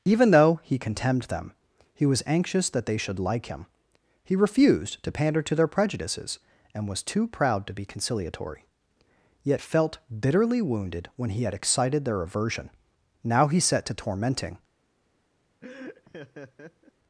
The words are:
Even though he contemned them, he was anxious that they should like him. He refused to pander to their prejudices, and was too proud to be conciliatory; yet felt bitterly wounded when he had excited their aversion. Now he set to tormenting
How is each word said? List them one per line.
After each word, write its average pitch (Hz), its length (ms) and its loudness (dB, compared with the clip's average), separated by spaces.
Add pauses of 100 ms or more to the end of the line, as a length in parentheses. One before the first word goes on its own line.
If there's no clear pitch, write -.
Even 220 280 6
though 160 320 8
he 131 160 -2
contemned 120 440 0
them, 87 300 -6 (400)
he 147 140 0
was 135 180 2
anxious 170 460 0
that 120 160 -2
they 110 100 0
should 98 220 -4
like 101 260 -2
him. 73 220 -12 (560)
He 190 140 0
refused 196 680 4
to 165 80 -4
pander 156 300 0
to 151 140 -2
their 160 120 4
prejudices, - 720 -4 (360)
and 107 120 -4
was 98 140 -6
too 220 260 -2
proud 117 380 0
to 101 80 -10
be 101 100 -8
conciliatory; - 840 -8 (760)
yet 139 160 0
felt 160 380 0 (160)
bitterly 190 480 2
wounded 98 540 -4
when 120 160 -4
he 117 140 -2
had 98 100 -2
excited 131 500 0
their 107 160 0
aversion. 107 480 -4 (540)
Now 120 240 4
he 160 120 2
set - 280 0
to 113 80 -6
tormenting 110 640 -4 (2500)